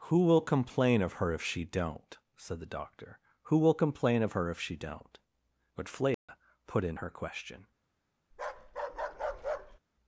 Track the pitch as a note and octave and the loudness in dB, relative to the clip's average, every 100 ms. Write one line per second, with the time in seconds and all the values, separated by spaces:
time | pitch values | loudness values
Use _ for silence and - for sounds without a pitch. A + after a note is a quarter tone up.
0 | - E3+ F3 E3 D#3+ C#3 B2 - B2+ A#2 | 2 4 8 6 6 0 2 2 4 6
1 | F2 - F2+ D#2+ - F2+ E2+ F#2+ E2+ D2+ | 2 0 -2 -2 -4 -6 -4 -2 -2 -6
2 | _ - _ _ - E2 D#2+ D2+ D2 - | _ -20 _ _ -10 -10 -8 -8 -10 -14
3 | - - _ _ - D#3 D#3+ D#3 D#3 C#3+ | -20 -20 _ _ 0 4 6 4 0 2
4 | B2+ A#2+ G#2+ G2+ E2+ E2 - E2 D#2 - | 2 4 2 0 -2 -4 -8 -8 -8 -10
5 | - - _ _ _ _ _ - F#2+ - | -16 -20 _ _ _ _ _ -10 -10 -2
6 | C3+ A#2+ - - _ _ - A2 F2+ D#2+ | -2 -2 -8 -20 _ _ -2 -2 -2 -6
7 | F2+ - E2 - - - G2 _ _ _ | -10 -8 -10 -10 -14 -18 -20 _ _ _
8 | _ _ _ - - - - - - - | _ _ _ -10 -10 -10 -14 -8 -8 -6
9 | D5 - - - B4+ D#5 - - _ _ | -8 -6 -8 -6 -6 -6 -10 -20 _ _